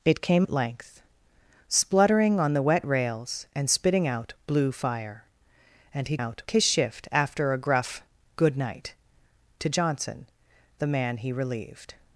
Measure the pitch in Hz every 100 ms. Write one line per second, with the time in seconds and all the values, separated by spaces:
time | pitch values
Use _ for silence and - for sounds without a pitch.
0 | - 156 - 175 185 139 120 117 - -
1 | _ _ _ _ _ _ _ - - 190
2 | 202 214 214 202 147 143 139 170 143 131
3 | 123 113 120 - - 143 135 - 185 190
4 | 160 120 117 - - 147 139 - 131 117
5 | 107 107 _ _ _ _ _ _ _ 143
6 | 131 151 117 113 - 220 208 - 117 -
7 | - 143 147 - 143 131 135 131 - -
8 | _ _ _ - 160 135 123 - - -
9 | _ _ _ _ _ _ 160 160 170 143
10 | - 120 123 _ _ _ _ _ 147 143
11 | 123 120 127 127 131 120 - - - -
12 | _